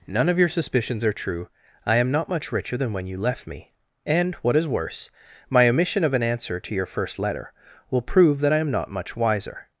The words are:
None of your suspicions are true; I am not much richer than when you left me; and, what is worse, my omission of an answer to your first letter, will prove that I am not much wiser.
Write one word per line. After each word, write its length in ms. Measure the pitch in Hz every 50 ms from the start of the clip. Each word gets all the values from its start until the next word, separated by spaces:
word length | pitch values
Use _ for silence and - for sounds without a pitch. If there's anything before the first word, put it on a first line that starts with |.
| _
None 220 | - 92 110 135 170
of 100 | 175 175
your 100 | 180 165
suspicions 540 | - - 120 - - 123 110 - 123 107 117
are 80 | 110 101
true; 360 | - - 95 87 85 90 - _ _ _ _ _ _ _
I 120 | 110 113
am 140 | 120 123 127
not 180 | 135 156 165 -
much 220 | 185 160 - -
richer 260 | 123 101 - - 127
than 160 | 123 139 117 104
when 140 | 95 92
you 100 | 92 95
left 280 | 92 101 123 123 - -
me; 260 | 82 73 65 - _ _ _ _ _ _ _ _
and, 300 | - 151 170 175 180 175
what 200 | - - 120 120
is 120 | 151 170
worse, 420 | 151 123 90 80 - - - - - _ _ - - - - _ _
my 180 | 127 123 123 120
omission 340 | 120 143 180 - - 202 175
of 100 | 143 135
an 100 | 120 117
answer 360 | 117 120 117 - - 90 90
to 160 | - - 110
your 100 | 95 92
first 340 | - - 104 98 90 - -
letter, 340 | 98 104 85 71 - - _ _ _ - - - _ _
will 120 | 131 123
prove 380 | 120 - - 185 180 156 143 139
that 140 | 143 143 151
I 40 |
am 140 | 156 160 151
not 180 | 120 92 - -
much 260 | 98 95 - - -
wiser. 520 | 117 117 110 107 104 - - - - - _ _ _